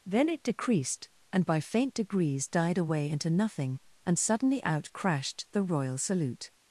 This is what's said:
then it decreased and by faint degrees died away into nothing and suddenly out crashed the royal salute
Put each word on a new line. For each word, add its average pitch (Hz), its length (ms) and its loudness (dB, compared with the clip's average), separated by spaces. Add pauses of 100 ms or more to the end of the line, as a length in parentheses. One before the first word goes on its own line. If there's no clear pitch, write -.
then 233 240 2
it 330 140 -4
decreased - 680 0 (240)
and 190 120 4
by 160 140 2
faint 240 340 0
degrees 160 540 0
died 170 300 0
away 156 320 0
into 151 200 -2
nothing 160 500 0 (260)
and 175 120 2
suddenly 262 460 0
out 151 300 -2
crashed - 580 -2
the 202 120 0
royal 139 340 0
salute 156 540 -2 (200)